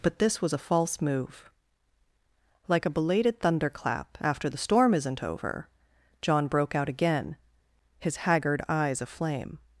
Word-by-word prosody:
But 170 - 0
this 220 0 +3
was 170 -4 0
a - - +1
false 165 +3 0
move. 135 -4 -3 1.2
Like 170 -2 +2
a - - +2
belated 195 +10 +2
thunderclap 160 -4 -1
after 150 0 0
the 145 - -10
storm 235 - +5
isn't 135 -6 -2
over, 80 +1 -6 0.5
John 150 -1 +2
broke 145 +1 0
out 145 0 0
again, 145 +1 -1 0.6
his - - -3
haggard 145 -4 +2
eyes 145 -5 0
aflame. 140 +1 -6
150 Hz, 140 wpm, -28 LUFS, 145-170 Hz, 1.2 s, storm